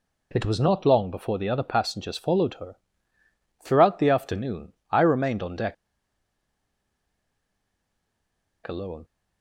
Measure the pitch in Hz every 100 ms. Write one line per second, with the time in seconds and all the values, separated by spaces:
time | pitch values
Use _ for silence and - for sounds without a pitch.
0 | _ _ _ 120 107 110 151 196 143 127
1 | 95 95 - 101 98 127 - 117 - 107
2 | 90 - - 185 147 - 92 - _ _
3 | _ _ _ _ _ _ - 135 185 196
4 | 143 135 - 98 131 87 73 _ _ 113
5 | 165 131 135 107 90 87 107 - _ _
6 | _ _ _ _ _ _ _ _ _ _
7 | _ _ _ _ _ _ _ _ _ _
8 | _ _ _ _ _ _ - 87 98 80
9 | - _ _ _